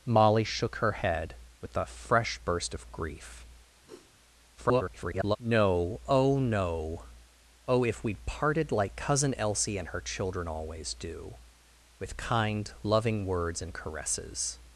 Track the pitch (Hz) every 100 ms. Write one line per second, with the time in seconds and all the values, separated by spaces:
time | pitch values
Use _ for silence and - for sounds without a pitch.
0 | - 110 107 110 107 - 117 - 110 -
1 | 95 80 82 - - - - - 82 -
2 | - 117 113 - - 87 - 98 - -
3 | 80 78 - - - - - _ - -
4 | - _ _ _ _ - - 123 92 -
5 | 95 95 101 104 117 117 101 90 87 110
6 | - 135 135 139 127 107 90 82 80 82
7 | - - - _ _ _ - 127 120 104
8 | 120 101 - - 147 156 151 110 95 -
9 | - 143 143 120 107 101 - 98 80 90
10 | - - 95 92 82 80 80 80 78 -
11 | 85 80 87 113 - _ - - - _
12 | 95 - - 117 107 104 104 - 104 110
13 | 113 110 95 92 85 85 87 - 80 76
14 | - - - - - - -